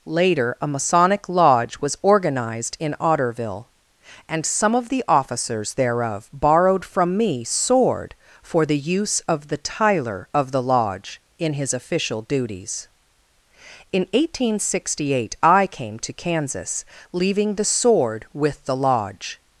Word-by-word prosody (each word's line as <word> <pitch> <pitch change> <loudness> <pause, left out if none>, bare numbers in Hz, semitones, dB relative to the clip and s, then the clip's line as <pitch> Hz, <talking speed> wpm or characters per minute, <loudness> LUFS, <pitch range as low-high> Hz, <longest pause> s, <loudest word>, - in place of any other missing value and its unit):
Later 170 -7 +1
a - - -4
Masonic 175 +8 +3
lodge 130 -10 +4
was 145 -1 -3
organized 135 - +1
in 150 -2 -4
Otterville, 120 - -1 0.6
and 160 -1 -4
some 210 +7 +2
of 245 -1 0
the 260 -3 -2
officers 120 -5 0
thereof 120 -5 -2
borrowed 165 +6 +4
from 180 0 0
me 185 - 0
sword 250 - +2 0.3
for 165 -2 +1
the 150 -1 0
use 185 +8 0
of 150 -3 -3
the 150 - -3
tyler 190 - -1
of 145 -3 0
the 135 -2 -1
lodge, 115 -7 -1 0.2
in 160 -3 -2
his 140 -2 -2
official 125 -3 -3
duties. 110 -5 -5 1.0
In 185 -1 0
eighteen 245 -4 +1
sixty 195 -2 -1
eight 135 -8 -2
I 190 +4 +7
came 110 - -11
to - - -7
Kansas, 150 - -4 0.3
leaving 200 +4 0
the 210 +1 -2
sword 120 - +3
with 145 -1 -3
the 130 - -1
lodge. 120 -8 -2
150 Hz, 140 wpm, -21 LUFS, 120-185 Hz, 1.0 s, I